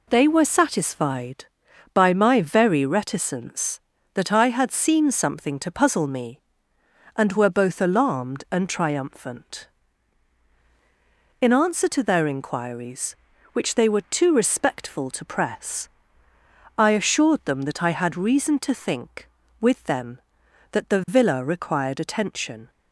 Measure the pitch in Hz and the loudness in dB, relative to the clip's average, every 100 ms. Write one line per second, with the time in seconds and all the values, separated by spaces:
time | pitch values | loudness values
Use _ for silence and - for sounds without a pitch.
0 | _ 240 294 320 294 - 330 - 156 - | _ 4 4 4 4 2 2 0 -4 -2
1 | 147 131 123 131 - _ _ - _ - | -2 -2 -8 -14 -18 _ _ -20 _ 4
2 | 185 185 220 254 160 220 226 151 135 190 | 4 6 4 4 2 2 4 2 2 -2
3 | - 196 - 131 131 - - - _ _ | -2 -6 -6 -8 -10 -8 -8 -8 _ _
4 | _ - 175 214 247 240 262 - - 320 | _ -6 0 2 2 0 -2 -2 0 2
5 | 302 - 147 156 - 139 180 - 277 190 | 2 0 -4 -4 -8 -8 -8 0 0 2
6 | 147 131 120 120 _ _ _ _ _ _ | -2 -4 -8 -14 _ _ _ _ _ _
7 | - - 214 190 202 190 190 - 185 196 | -10 -2 0 4 2 4 0 2 0 2
8 | 269 135 127 135 - 180 180 - 160 143 | 0 -2 -6 -10 -6 -4 -4 -2 -2 -2
9 | 135 - 135 120 _ - - _ _ _ | -6 -10 -12 -12 _ -20 -20 _ _ _
10 | _ _ _ _ _ _ _ _ _ _ | _ _ _ _ _ _ _ _ _ _
11 | _ _ _ _ 247 247 349 330 349 - | _ _ _ _ 2 4 2 0 -2 0
12 | 220 180 151 139 - 127 120 120 120 127 | 0 2 2 -2 -6 -8 -8 -10 -12 -10
13 | - - _ _ _ 240 - - 220 208 | -12 -12 _ _ _ -4 -2 2 2 2
14 | - - 349 285 196 - 277 - - - | -2 0 4 4 2 0 -2 -2 -12 -8
15 | 131 - - - 143 - - - - _ | -8 -8 -8 -2 -2 -4 -10 -10 -12 _
16 | _ _ _ _ _ _ - - 214 214 | _ _ _ _ _ _ -12 2 4 4
17 | - - 311 302 - 135 139 - 170 165 | 0 2 4 2 -2 -4 -4 -2 -2 0
18 | 180 160 202 269 - 294 - 247 - 131 | -4 -2 0 0 2 -2 -2 -6 -4 -6
19 | - - - _ _ _ 226 262 - 135 | -8 -20 -20 _ _ _ 0 0 -2 -4
20 | 120 123 _ _ _ _ _ 208 - 196 | -4 -14 _ _ _ _ _ -6 0 -2
21 | 180 247 226 131 131 175 - 151 135 135 | 2 2 4 0 -4 -6 -2 -2 -2 -4
22 | 160 - 202 - - 110 110 _ _ | -6 -4 -6 -6 -10 -12 -18 _ _